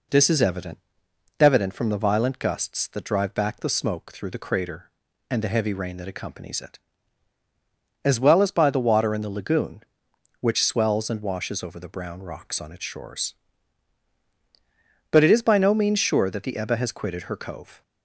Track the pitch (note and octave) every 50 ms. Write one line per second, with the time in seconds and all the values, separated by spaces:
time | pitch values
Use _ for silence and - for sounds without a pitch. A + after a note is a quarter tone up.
0 | _ _ C#3+ C#3+ C#3 - E3 C#3 B2 F#2 F2 F#2 - F2+ - _ _ _ _ _
1 | _ _ _ _ _ _ _ _ C#3+ D3 C#3 A2+ G2+ F#2+ - - B2 A2 G#2 G2+
2 | A2 G2+ G#2 G#2+ A#2 C3 C3 _ - G2+ E2+ - - - - - - - - G#2
3 | - - A2 G2 G2+ G2 _ - G#2 G#2+ - _ - C#3+ - - - A2+ F2+ E2
4 | _ - - - - F#2 - - - - A#2 F#2+ F2+ E2+ D#2+ E2+ - _ _ _
5 | _ _ _ _ _ _ B2+ A2+ G2+ G2 G#2+ A2+ G2+ G#2+ G2 F#2 F#2 F2+ F2+ F2+
6 | F2+ F#2+ F#2+ - - E2 - - F#2 F2 E2 - - - - - _ _ _ _
7 | _ _ _ _ _ _ _ _ _ _ _ _ _ _ _ _ _ _ _ _
8 | _ C#3 C3 A2+ B2+ C#3 E3 F#3 G3+ F#3+ _ F3 D#3 C#3+ C#3 C3+ A#2+ A#2 A2 A2
9 | A2+ G#2+ G#2+ G#2+ G#2+ G#2 G2 G#2 F#2+ - D#3+ D#3 G2+ C#2 - G#2 - _ _ _
10 | _ _ _ _ _ _ _ _ - A#2 A2+ - - - - A#2+ A2 A2 G#2+ A2
11 | A2 - A#2 G#2+ G#2 G2+ F#2 F#2 - - G#2+ - - E2+ E2+ F2 F2 E2+ - F#2
12 | F2+ F2 E2+ F#2 G2 F2+ D#2 - - _ - - D#2+ D2+ E2+ E2 - - - D2+
13 | B1 A1+ - - - - _ _ _ _ _ _ _ _ _ _ _ _ _ _
14 | _ _ _ _ _ _ _ _ _ _ _ _ _ _ _ _ _ _ _ _
15 | _ _ - D#3 D3 D#3 G#3 A#3+ - A#3 G#3+ G3 F#3+ G3 G#3+ A3 G#3 G#3 G#3 G3+
16 | - - - B2+ G2 F#2+ F2+ G2+ - C3 A#2 G#2+ G#2+ G#2 A#2+ A2 B2 A2+ - -
17 | - G2 F2 F2 - - E2+ - - - D2+ - D2+ - - _ _ _ _ _